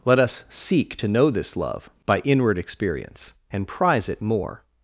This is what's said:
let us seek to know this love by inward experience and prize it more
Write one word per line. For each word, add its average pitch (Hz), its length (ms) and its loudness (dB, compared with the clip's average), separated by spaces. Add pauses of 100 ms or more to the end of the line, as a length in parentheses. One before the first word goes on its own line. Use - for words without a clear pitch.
let 127 160 6
us - 300 0
seek - 480 -2
to 110 140 -4
know 127 200 4
this 95 280 -4
love 71 320 -6 (160)
by 98 140 2
inward 127 380 2
experience - 760 -6 (180)
and 98 160 -4
prize 156 400 0
it - 140 -6
more 104 420 -4 (200)